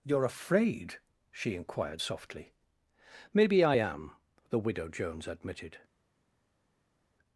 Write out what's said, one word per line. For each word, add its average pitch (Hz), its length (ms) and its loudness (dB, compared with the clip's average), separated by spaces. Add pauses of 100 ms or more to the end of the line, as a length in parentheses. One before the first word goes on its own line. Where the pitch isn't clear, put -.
"You're 135 220 2
afraid?" 185 680 0 (360)
she 104 240 -4
inquired 80 460 -6
softly. - 540 -10 (800)
"Maybe 202 300 6
I 143 140 6
am," 78 380 0 (360)
the 120 100 0
Widow 95 300 -4
Jones 82 380 -8
admitted. 87 520 -10 (1600)